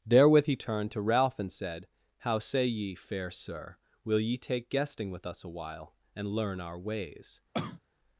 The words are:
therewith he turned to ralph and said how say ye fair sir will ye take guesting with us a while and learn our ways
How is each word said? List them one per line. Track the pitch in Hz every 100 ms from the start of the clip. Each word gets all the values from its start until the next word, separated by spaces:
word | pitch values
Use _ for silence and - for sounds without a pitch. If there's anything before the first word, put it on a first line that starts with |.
therewith | 110 120 147 151
he | 143
turned | 131 - 107 104
to | 110
ralph | 104 120 131 -
and | 95
said | - 95 85 95 _ _ _
how | 123 110
say | - 135
ye | 127 110 101
fair | 90 - 98 92
sir | - - 82 69 - _ _
will | 110 107
ye | 110 123
take | - 127 120
guesting | 135 143 - 101
with | 90 90
us | 87
a | 90
while | 85 80 80 80 _ _
and | - 104
learn | 107 104 92
our | 85 87
ways | 95 107 85 - - - _ - - - _ _ _